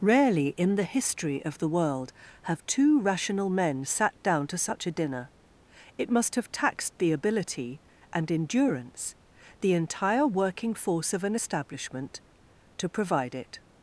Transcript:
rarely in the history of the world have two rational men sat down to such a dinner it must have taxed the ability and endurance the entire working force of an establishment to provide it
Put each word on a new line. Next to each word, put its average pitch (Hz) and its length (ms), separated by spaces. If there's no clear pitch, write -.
rarely 208 560
in 185 180
the 202 80
history 165 600
of 147 140
the 160 100
world 147 420
have - 220
two 294 340
rational 196 520
men 156 340
sat - 380
down 151 240
to 185 100
such - 300
a 175 40
dinner 135 380
it - 140
must 233 240
have - 180
taxed - 460
the 170 140
ability 156 720
and 160 200
endurance 165 840
the 190 140
entire 196 520
working 190 480
force 170 400
of 185 100
an 202 120
establishment 143 880
to 175 120
provide 165 460
it - 260